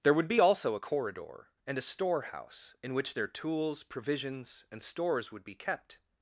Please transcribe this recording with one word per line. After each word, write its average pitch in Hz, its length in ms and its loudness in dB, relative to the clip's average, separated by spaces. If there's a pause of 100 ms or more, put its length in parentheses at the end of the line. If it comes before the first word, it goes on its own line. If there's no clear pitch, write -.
There 143 100 8
would 160 140 4
be 220 140 6
also 175 360 6
a 104 40 -2
corridor 98 720 -4 (160)
and 135 120 -4
a 127 40 -2
storehouse, - 1000 -4
in 131 120 -6
which 131 200 0
their 104 140 0
tools, 156 560 -2
provisions, 135 840 -4
and 110 120 -12
stores 165 500 -2
would 107 120 -12
be 101 120 -14
kept. - 420 -6 (240)